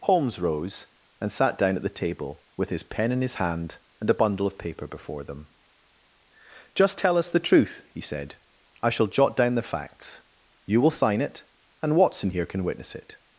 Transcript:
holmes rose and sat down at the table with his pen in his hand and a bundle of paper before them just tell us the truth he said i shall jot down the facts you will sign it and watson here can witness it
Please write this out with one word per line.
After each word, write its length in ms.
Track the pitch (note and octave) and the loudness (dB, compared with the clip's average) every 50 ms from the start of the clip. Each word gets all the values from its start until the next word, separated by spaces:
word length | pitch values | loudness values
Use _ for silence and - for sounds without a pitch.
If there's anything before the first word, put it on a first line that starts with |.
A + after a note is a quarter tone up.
holmes 380 | - - F#3+ F3 D3 B2 G#2+ - | 4 4 4 4 2 0 -2 -2
rose 480 | F2 E2+ D#2 D2+ E2 G2 - - - _ _ _ _ _ _ _ | -2 0 0 -2 -4 -6 -6 -8 -10 _ _ _ _ _ _ _
and 120 | G#2 G#2 | -4 -2
sat 260 | - - C#3 - - | 2 2 2 0 2
down 180 | - G2+ F#2+ F#2+ | 2 2 2 2
at 60 | - - | 0 -4
the 60 | G2+ | -4
table 540 | - - - E2+ E2+ - D2 C#2 D2+ - _ _ _ | -4 -2 -4 -4 -4 -6 -8 -10 -10 -14 _ _ _
with 120 | - F#2+ - | -6 -4 -4
his 140 | F#2 E2 - | -4 -6 -6
pen 280 | _ - - A2 A#2+ | _ -4 -2 -2 0
in 100 | B2+ B2+ | 0 -2
his 140 | B2+ B2+ - | -2 -4 -2
hand 420 | - F#2+ F2 E2+ E2 E2+ E2 - - _ _ _ _ | -2 -2 -2 -2 -4 -6 -8 -10 -14 _ _ _ _
and 100 | G#2+ G#2+ | 0 0
a 40 | A2+ | 2
bundle 340 | - A2+ G#2 G2+ F#2 G2 | 2 2 0 2 0 -2
of 100 | G2 - | -4 -4
paper 300 | - - E2+ D#2+ - D2+ | -6 -10 -10 -8 -8 -12
before 360 | D2 D#2 D2+ - - D#2 D2 C#2+ | -12 -12 -14 -12 -10 -10 -10 -10
them 240 | - C#2 D2 D2+ _ _ _ _ _ _ _ _ _ _ _ _ _ _ _ _ _ _ - - - - - - _ _ | -10 -12 -14 -14 _ _ _ _ _ _ _ _ _ _ _ _ _ _ _ _ _ _ -20 -20 -20 -20 -20 -20 _ _
just 220 | - F#3+ F#3+ - | 2 2 2 2
tell 200 | - - F#3 F3 | 2 2 2 2
us 120 | F3 E3 - | 2 0 2
the 100 | - E3 | 0 0
truth 440 | - - F#3+ D#3+ A2 - - - - _ _ | 4 6 6 6 6 4 -4 -16 -18 _ _
he 80 | D#2+ | -4
said 340 | - - D2+ D2 C#2+ D2 - _ _ _ _ _ _ _ _ - - | -4 -4 -4 -4 -8 -10 -14 _ _ _ _ _ _ _ _ -2 -2
i 60 | A#2 | 0
shall 180 | - - A2+ | 2 2 0
jot 300 | G2 - - C#3 - - | 2 4 4 2 4 4
down 180 | - B2 B2 B2 | 2 2 2 2
the 60 | A#2+ | -2
facts 640 | G#2+ - - D2+ C#2+ - - - - - - - _ _ _ _ _ _ _ _ _ | -4 -4 -8 -8 -8 -10 -10 -10 -10 -10 -10 -12 _ _ _ _ _ _ _ _ _
you 160 | - G#2 A#2 | 2 2 4
will 100 | B2+ D#3 | 6 6
sign 300 | D3+ - C3+ A2 G2+ A2 | 4 4 2 2 2 0
it 220 | C#3+ - - - - _ _ _ _ _ _ _ | -2 -4 -6 -12 -16 _ _ _ _ _ _ _
and 140 | - D3+ D3+ | -2 0 4
watson 360 | E3 G3 - - - - F#2+ | 4 4 4 2 -2 -2 -2
here 160 | - F2+ E2+ | -2 -2 -4
can 180 | - - F#2+ F#2 | -4 -4 -4 -4
witness 320 | F2 - - - - - | -4 -4 -4 -8 -8 -8
it 220 | - - - - - _ _ _ | -8 -12 -16 -20 -20 _ _ _